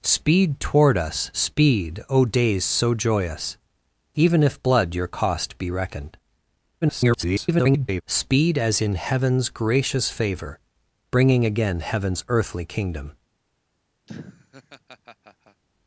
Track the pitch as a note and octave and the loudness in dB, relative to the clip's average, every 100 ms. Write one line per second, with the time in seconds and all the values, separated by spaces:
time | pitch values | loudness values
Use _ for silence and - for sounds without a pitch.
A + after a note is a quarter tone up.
0 | - - - F3+ F#3 C#3 - D3 D3 G#2 | -2 -2 2 4 2 0 0 4 4 4
1 | D#2+ - - - - - D3+ A2 E2 F2 | -2 -6 -8 -6 -4 2 4 2 -2 -10
2 | - C3+ B2 B2 A#2+ G2 - - A#2+ A2+ | 0 2 2 2 0 0 -2 -2 0 0
3 | A#2 G#2+ F2 - - - _ _ _ _ | 0 0 -2 -6 -10 -12 _ _ _ _
4 | _ - E3 E3 C#3+ - B2+ B2+ F2 F2 | _ 2 4 4 2 2 2 2 2 -2
5 | F2+ - G2+ E2+ - - F2+ F2+ F#2 D2+ | -6 -2 -2 -2 -6 -8 -6 -4 -6 -8
6 | D2 - _ _ _ _ _ _ D#3 - | -12 -16 _ _ _ _ _ _ -4 2
7 | B2 A#2+ F2 G2 - E3 C3 C#3+ B2+ F#2 | 0 2 0 -2 0 2 2 2 0 -6
8 | - - - C3+ E3 D3 A2+ G#2+ G#2+ F#2 | -4 -6 0 2 2 0 0 0 -2 -2
9 | - B2+ C3 B2+ B2 - A2 C3 C3+ C3 | -2 -2 2 0 -2 -4 0 0 0 -4
10 | - - G#2+ F2+ D#2+ - _ _ _ _ | -4 -2 -2 -2 -8 -14 _ _ _ _
11 | _ B2 C3 B2+ A#2 G#2+ G#2+ F2 - A2 | _ 2 4 4 2 0 -2 -2 -4 -4
12 | G2 F#2 - A#2+ G#2 F2 E2 - F#2+ D#2 | -2 -4 -2 -2 -2 -6 -6 -6 -4 -6
13 | C#2+ - _ _ _ _ _ _ _ _ | -10 -16 _ _ _ _ _ _ _ _
14 | _ - - - _ C3+ _ C#3 _ B2 | _ -16 -16 -20 _ -20 _ -20 _ -20
15 | - A2+ A2 _ G#2+ G2 _ _ | -20 -20 -20 _ _ _ _ _